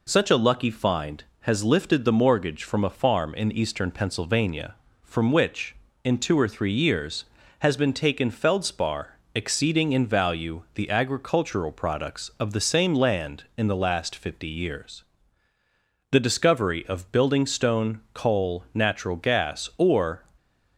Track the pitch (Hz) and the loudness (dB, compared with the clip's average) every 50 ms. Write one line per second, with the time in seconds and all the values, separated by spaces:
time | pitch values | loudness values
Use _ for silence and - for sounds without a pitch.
0 | _ - - 196 202 - 180 127 113 120 127 123 - 120 110 - - 101 90 80 | _ 2 2 2 4 4 2 4 6 4 2 2 -2 -4 -2 0 0 0 0 0
1 | 76 76 76 - - _ _ _ - - 113 101 104 110 143 196 151 - 170 139 | -2 -6 -10 -12 -16 _ _ _ -2 -2 0 2 4 4 4 2 4 2 0 2
2 | 113 123 113 113 120 135 123 104 87 85 76 - - - - 107 101 92 - - | 2 2 4 6 6 4 4 2 0 -6 -8 -8 -8 -4 0 0 0 0 -2 0
3 | - 131 113 90 80 78 - - 107 107 - 110 113 - - - 98 90 - - | 0 2 2 2 0 -2 -4 -4 -4 -2 0 0 -2 -2 -2 -4 -4 -4 -2 -4
4 | 104 95 - - 85 82 110 113 110 92 80 73 - 85 - _ _ _ _ _ | -4 -4 -4 -6 -4 0 0 0 0 -2 -4 -6 -10 -12 -14 _ _ _ _ _
5 | _ _ - 123 113 117 143 165 123 87 - - - - - - _ _ _ _ | _ _ -2 0 2 4 4 2 2 0 -4 -10 -12 -12 -14 -20 _ _ _ _
6 | _ 127 123 120 - - 170 151 127 104 - - 107 98 98 123 165 160 107 80 | _ -2 0 0 0 0 2 2 2 0 0 -2 -2 -2 0 0 0 0 0 -2
7 | 71 78 - - - _ _ _ - - _ _ - 151 135 127 147 139 127 - | -4 -8 -10 -12 -14 _ _ _ -20 -20 _ _ 0 0 2 2 0 0 0 2
8 | 156 151 139 - 131 117 104 - - 160 185 196 175 - - - 87 78 76 71 | 0 0 0 0 -2 -4 -2 0 0 0 0 0 -2 -6 -4 -2 -4 -2 -2 -6
9 | - - - _ _ _ _ 113 104 - - - 143 156 160 160 160 156 131 131 | -8 -12 -18 _ _ _ _ -6 -4 -4 -2 0 0 2 2 2 2 2 2 2
10 | 127 107 110 98 92 87 85 82 82 82 80 82 - _ _ - 101 - 104 113 | 2 2 2 2 2 0 -2 -2 -6 -8 -8 -10 -14 _ _ -6 -4 0 0 0
11 | 131 131 135 131 - - - 170 160 - - 101 82 76 - - - 85 78 73 | 0 -2 -4 -8 -4 0 0 0 0 0 -2 -2 -2 -2 -4 -4 -4 -4 -4 -4
12 | 78 76 - - - - _ _ 117 104 101 107 - - - 160 185 185 160 127 | -6 -8 -10 -12 -14 -14 _ _ -6 -2 -2 -2 -2 2 2 2 2 2 2 2
13 | 131 127 104 87 78 73 71 - - _ _ - 110 104 98 92 92 90 87 85 | 2 2 2 -2 -4 -8 -10 -14 -18 _ _ -2 0 0 2 0 0 0 0 -2
14 | 82 - - - - 85 76 _ - 80 78 82 87 85 71 - - - - - | -4 -8 -12 -8 -10 -10 -8 _ -10 -8 -6 -6 -6 -6 -6 -8 -12 -16 -20 -20
15 | _ _ _ _ _ _ _ _ _ _ _ _ _ _ _ _ _ _ _ _ | _ _ _ _ _ _ _ _ _ _ _ _ _ _ _ _ _ _ _ _
16 | _ _ - 135 120 120 - - - 165 165 123 107 90 82 82 - - 95 87 | _ _ 2 2 4 2 -2 2 2 2 2 2 0 -2 -2 -4 -6 -6 -8 -8
17 | 90 _ - 120 135 135 139 139 139 135 - - - 120 117 113 110 110 110 107 | -8 _ 2 2 2 4 2 0 0 0 -2 0 0 2 2 2 0 -2 -4 -6
18 | _ _ _ - - 120 107 98 95 90 87 87 - - - 113 110 104 98 - | _ _ _ -2 0 2 2 2 0 -2 -4 -6 -10 -8 -2 0 0 0 0 -2
19 | - 92 90 85 - 123 123 110 85 76 76 - - - - - 170 185 151 107 | -4 -6 -6 -2 0 0 2 2 0 -2 -4 -8 -12 -12 -2 2 2 4 4 2
20 | 87 82 85 - _ _ _ _ _ _ _ _ _ _ _ | 0 -2 -4 -8 _ _ _ _ _ _ _ _ _ _ _